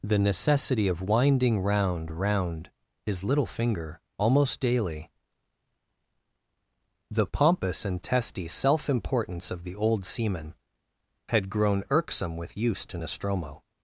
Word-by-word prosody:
The 105 0 +1
necessity 105 +3 +4
of 90 0 -2
winding 120 +2 +3
round 95 -4 -1
round 90 -2 -2 0.3
his 95 -4 -3
little 140 +5 +1
finger, 85 -11 -4 0.2
almost 130 +6 +3
daily, 105 - -2 2.0
the 105 -2 +1
pompous 145 - +2
and 90 -2 -3
testy 115 -8 0
self 140 - +3
importance 115 -9 -1
of 85 - -7
the 90 +1 -9
old 110 -1 0
seaman 95 -6 -1 0.7
had 100 -5 +1
grown 105 -2 +1
irksome 95 - +1
with 85 +3 -10
use 115 -2 -1
to 90 - -8
Nostromo. 85 -2 -3
100 Hz, 120 wpm, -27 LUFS, 90-120 Hz, 2.0 s, necessity